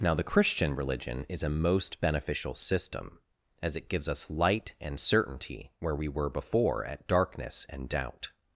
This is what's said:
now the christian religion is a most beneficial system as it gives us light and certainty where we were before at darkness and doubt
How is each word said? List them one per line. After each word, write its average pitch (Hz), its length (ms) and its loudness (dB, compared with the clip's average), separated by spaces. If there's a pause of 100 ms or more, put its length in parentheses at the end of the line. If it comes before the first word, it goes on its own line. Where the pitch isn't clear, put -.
now 85 120 4
the 80 80 0
christian 87 520 2
religion 65 540 -4
is 82 140 -4
a 78 60 0
most 85 520 0
beneficial 76 540 -2
system - 640 0 (420)
as 80 140 -2
it 78 120 -8
gives 80 220 -2
us - 220 -2
light 87 500 2
and 71 180 -4
certainty - 800 0
where 78 160 -2
we 76 120 -2
were 71 200 -2
before 71 560 0
at 65 220 -10
darkness - 640 2
and 67 180 -8
doubt - 440 -4 (240)